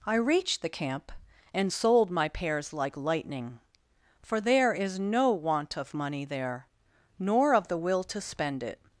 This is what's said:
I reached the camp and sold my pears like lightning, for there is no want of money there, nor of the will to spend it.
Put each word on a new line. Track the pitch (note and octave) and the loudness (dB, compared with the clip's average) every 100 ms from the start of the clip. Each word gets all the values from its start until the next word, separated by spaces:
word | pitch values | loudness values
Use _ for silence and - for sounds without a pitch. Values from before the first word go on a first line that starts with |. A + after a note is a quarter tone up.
I | - | 0
reached | A3+ A#3 F4 F4+ - | 0 4 2 2 -4
the | D#3+ | -4
camp | - C#3+ C3 - - - - _ | -4 -6 -6 -8 -16 -18 -20 _
and | F#3 F#3+ | -2 0
sold | - A3+ A#3+ G3+ | 2 6 6 6
my | F3 D#3 | 2 0
pears | - E3+ D3+ D3 | -2 -2 -2 -4
like | D#3 C#3 D3 | -4 -4 -2
lightning, | C#3+ E3 - C#3 A#2+ A#2+ _ _ _ _ _ _ | -2 -2 -2 -8 -8 -12 _ _ _ _ _ _
for | - A3 | -4 -2
there | G#3+ C4 B3 | 2 4 4
is | F3 G3 F#3 | 2 -2 -2
no | G3 A3+ C4 | 0 2 2
want | F#3+ D#3 D#3 D3 - | 2 0 -2 -2 -8
of | C3+ | -6
money | D3+ C#3+ C#3+ | -4 -4 -6
there, | C#3+ C#3 B2+ B2 - _ _ _ _ - | -6 -4 -4 -6 -12 _ _ _ _ -6
nor | F#3+ A3+ D4 | 0 2 6
of | A#3+ F#3 | 4 2
the | E3+ | -2
will | E3+ F#3 | 0 0
to | F#3 G#3 | -2 -8
spend | - - D3 C3+ | -8 -4 -4 -2
it. | A#2+ - _ _ | -6 -10 _ _